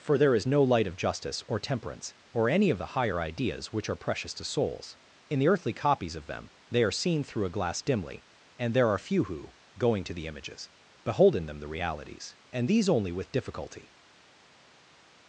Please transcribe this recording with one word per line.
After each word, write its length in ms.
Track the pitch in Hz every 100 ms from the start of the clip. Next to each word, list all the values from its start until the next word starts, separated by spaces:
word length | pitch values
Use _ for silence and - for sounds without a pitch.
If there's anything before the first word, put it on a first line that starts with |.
For 160 | - 139
there 160 | 143
is 140 | 117 127
no 160 | 143
light 240 | 135 120 98
of 80 |
justice 480 | 92 101 - 71 -
or 140 | - 110
temperance 560 | - 131 - 62 - - -
or 160 | 120 113
any 220 | 175 202
of 80 | 101
the 180 | 85 135
higher 220 | 120 87
ideas 540 | 82 80 117 69 -
which 160 | 110 -
are 80 | 92
precious 360 | - 113 90 -
to 100 |
souls 520 | - - 101 62 - - - _ _
in 100 | 139
the 100 | 143
earthly 240 | 196 -
copies 420 | 101 147 139 87 82
of 100 |
them: 280 | 73 60 58 - -
they 120 | 120
are 180 | 107 -
seen 200 | 180 160
through 220 | 135 117
a 120 | 95 95
glass 260 | 87 -
dimly; 420 | - 120 71 - - _ - -
and 160 | 120
there 140 | 120 117
are 100 | 98
few 280 | - 190
who, 300 | 113 76 - - - -
going 280 | 120 104
to 80 | 85
the 120 | 90
images, 440 | 80 73 - - - _ _ -
behold 320 | - 110 196
in 120 | 110 78
them 120 | 73
the 80 | 73
realities, 680 | 80 87 76 69 - - - -
and 160 | 127 123
these 180 | 220 190
only 240 | 135 95
with 220 | 87 90
difficulty. 580 | 131 - - 73 - - - _ _ - - - _ - - - - - -